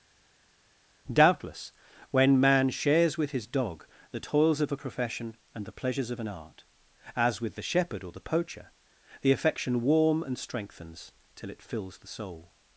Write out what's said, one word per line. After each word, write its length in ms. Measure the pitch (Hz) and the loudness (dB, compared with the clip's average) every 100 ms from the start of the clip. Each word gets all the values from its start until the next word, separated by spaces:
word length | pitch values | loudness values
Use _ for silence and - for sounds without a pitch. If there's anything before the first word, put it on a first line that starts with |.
| _ _ _ _ _ _ _ _ _ _ - | _ _ _ _ _ _ _ _ _ _ -2
Doubtless, 600 | 120 156 180 85 - - _ _ - - | 6 6 6 -8 -12 -16 _ _ -20 -2
when 300 | 131 135 135 | 4 6 6
man 300 | 139 135 131 | 6 4 2
shares 460 | - 143 160 170 151 | 0 2 4 2 0
with 160 | 147 | -4
his 140 | 127 - | -4 -4
dog 400 | 135 110 82 - - - | -2 -2 -6 -16 -20 -12
the 100 | 117 | -10
toils 440 | - 147 160 147 | -2 2 2 2
of 100 | 151 | -2
a 60 | 139 | -4
profession 580 | 127 127 120 - 117 113 _ | -6 -4 -4 -4 -8 -10 _
and 120 | 113 | -10
the 60 | 104 | -10
pleasures 400 | - 131 123 117 | -4 -4 -2 -4
of 80 | 120 | -4
an 80 | 107 | -6
art, 360 | 87 78 - _ _ _ _ - | -8 -14 -20 _ _ _ _ -10
as 260 | - 120 113 | 0 0 0
with 140 | 113 | -6
the 60 | - | -6
shepherd 420 | - 175 170 98 | -2 -2 0 -6
or 80 | 92 | -8
the 100 | - | -12
poacher, 500 | - 165 170 - - _ _ _ _ - | -4 -2 -2 -12 -16 _ _ _ _ -2
the 100 | 135 | 2
affection 500 | 135 - - - 123 | 4 2 0 -2 0
warm 420 | 120 160 160 156 | 2 4 4 2
and 140 | 139 123 | -2 -8
strengthens 760 | - 120 101 - 82 82 - _ _ | -6 -8 -8 -12 -16 -16 -20 _ _
till 140 | - 98 | -14 -14
it 120 | - | -14
fills 360 | - 113 95 - | -8 -8 -8 -14
the 100 | - | -18
soul. 440 | - 101 82 85 _ _ | -12 -10 -10 -16 _ _